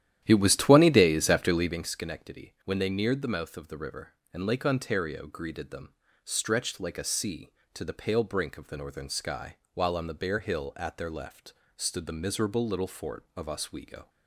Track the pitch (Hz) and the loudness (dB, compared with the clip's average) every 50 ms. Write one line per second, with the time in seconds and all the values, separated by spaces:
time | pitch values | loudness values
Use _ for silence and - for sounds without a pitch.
0 | _ _ _ _ _ - 113 101 98 95 - - - - 139 151 170 170 139 113 | _ _ _ _ _ 4 6 6 8 4 4 4 10 10 10 12 12 10 8 8
1 | 92 82 78 80 - - 87 85 - 90 87 85 87 85 85 85 85 - - - | 8 8 6 2 4 4 4 4 4 2 2 2 2 0 -2 -4 -6 -8 -8 -8
2 | - 80 78 - _ - - - - - _ _ _ - 95 98 95 95 95 98 | -8 -8 -8 -10 _ -16 -16 -16 -18 -20 _ _ _ -4 -2 0 0 0 0 0
3 | 104 117 131 139 139 123 104 82 82 - - 90 78 - 82 73 76 67 - - | 0 0 0 0 -2 -4 -4 -4 -4 -6 -10 -14 -12 -12 -12 -10 -10 -10 -10 -12
4 | - - _ _ _ _ - 90 92 101 120 131 - 147 131 131 - - 113 95 | -16 -16 _ _ _ _ -8 -4 -2 -2 -2 0 0 0 0 0 0 -2 -2 -2
5 | 85 78 71 - 71 78 - - 85 80 78 - 73 - 69 67 - - _ _ | 0 -4 -6 -10 -12 -14 -10 -8 -8 -8 -8 -10 -12 -12 -12 -14 -14 -16 _ _
6 | _ _ _ _ _ - - - - - 110 120 - - - - 95 87 - - | _ _ _ _ _ -4 -4 -4 0 0 0 0 0 -4 -8 -6 -8 -6 -6 -6
7 | - - - - - 107 80 71 - - _ _ _ _ _ - 87 80 80 - | -6 -4 -4 -2 -2 -4 -6 -8 -12 -20 _ _ _ _ _ -8 -8 -8 -8 -6
8 | - - 107 117 117 98 - 95 85 71 - - 76 - 76 73 71 69 69 69 | -2 0 2 2 0 0 -2 -2 -2 -2 -8 -14 -14 -12 -10 -8 -8 -8 -8 -10
9 | 69 69 - - - - 71 - - - - _ _ _ _ 85 90 90 87 85 | -8 -6 -6 -6 -4 -6 -6 -6 -8 -12 -16 _ _ _ _ 0 0 0 0 0
10 | 82 82 80 - 92 92 101 107 - 104 87 76 69 69 - - 85 80 - - | -4 -6 -6 -4 -2 -2 -2 -2 -2 -2 -4 -4 -4 -8 -8 -8 -8 -8 -6 -6
11 | 85 85 80 76 67 - - - _ - _ _ _ _ _ - - - - 90 | -8 -6 -6 -8 -10 -12 -16 -20 _ -20 _ _ _ _ _ -6 -6 -4 -4 -4
12 | 82 80 82 80 80 80 - - 110 101 104 117 120 113 98 87 95 92 - - | -6 -6 -8 -4 -4 -4 -2 0 -2 0 0 -2 -2 -2 -2 -2 -4 -6 -6 -10
13 | - 76 58 - _ _ _ 92 80 78 76 - - - - 76 - - - - | -10 -8 -10 -10 _ _ _ -10 -8 -8 -6 -8 -8 -10 -10 -14 -12 -14 -18 -18
14 | - _ _ _ _ | -18 _ _ _ _